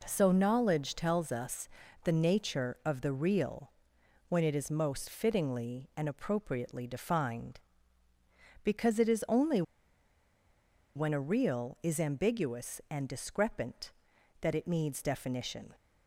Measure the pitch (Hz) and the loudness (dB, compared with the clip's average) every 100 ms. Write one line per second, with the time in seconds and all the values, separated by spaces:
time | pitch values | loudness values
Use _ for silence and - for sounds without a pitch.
0 | - - 190 185 196 233 233 156 139 - | -8 2 6 6 4 4 4 2 0 -2
1 | 165 175 156 117 123 - - - - - | 0 0 0 -6 -6 -10 -12 -16 -20 -6
2 | - 165 165 208 - - 123 - 156 131 | 0 4 4 2 0 -2 -4 -4 -4 -2
3 | 143 135 170 202 127 - 139 _ _ _ | -2 0 2 2 0 -6 -16 _ _ _
4 | _ _ _ 175 160 143 - 156 156 135 | _ _ _ 2 2 0 -2 0 0 -2
5 | - - 220 214 143 123 117 123 139 - | -8 -2 0 2 0 -2 -6 -8 -10 -4
6 | 151 139 - 208 - 127 123 127 123 123 | -4 -4 -2 -2 0 -4 -4 -8 -8 -8
7 | - 165 135 117 131 - _ _ _ _ | 0 0 2 -4 -10 -14 _ _ _ _
8 | _ _ _ _ - - - 208 233 214 | _ _ _ _ -20 -4 -2 2 2 4
9 | 226 220 - 233 311 240 160 _ _ _ | 4 2 2 2 4 2 0 _ _ _
10 | _ _ _ _ _ _ _ _ _ 135 | _ _ _ _ _ _ _ _ _ -4
11 | 156 147 139 226 240 123 120 - 165 156 | 0 0 0 2 2 0 -4 -4 -2 0
12 | 151 139 202 233 147 120 - - - 147 | 0 2 0 2 -2 -4 -8 -14 -6 -4
13 | 135 131 - - 220 - 120 - - _ | -4 -6 -6 0 0 0 -6 -6 -16 _
14 | _ _ _ _ 165 156 170 170 151 - | _ _ _ _ -2 -2 0 0 0 -2
15 | 147 131 - 123 - 117 104 - _ _ | -4 -4 -4 -4 -6 -10 -14 -20 _ _